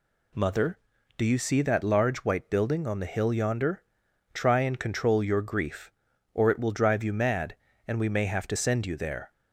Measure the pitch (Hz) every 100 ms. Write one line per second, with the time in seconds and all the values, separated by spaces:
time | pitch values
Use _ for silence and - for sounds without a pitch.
0 | _ _ _ - 95 107 135 - _ _
1 | _ - 113 123 - 135 139 110 104 104
2 | 120 127 110 92 _ 101 110 160 143 101
3 | 90 - 110 113 110 117 139 190 _ _
4 | _ _ _ - 131 123 131 131 117 104
5 | 120 110 101 101 104 107 76 - - _
6 | _ _ _ - 110 - 117 101 110 107
7 | 110 104 123 101 78 - _ _ - 113
8 | 110 104 101 95 - 101 - 123 98 78
9 | 80 64 - _ _